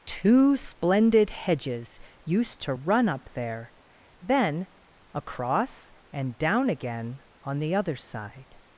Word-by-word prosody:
Two 265 +7 +5
splendid 215 +1 +4
hedges 130 -9 -4 0.2
used 200 +8 -1
to 135 - -2
run 200 - +2
up 135 -6 -6
there, 115 -2 -7 0.5
then 190 - +1 0.5
across - - -3 0.2
and 130 -4 -6
down 235 +12 +2
again 120 - -5 0.2
on 140 +1 -4
the 155 +5 -2
other 180 -9 -1
side. 120 +3 -9
160 Hz, 115 wpm, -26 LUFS, 125-210 Hz, 0.5 s, Two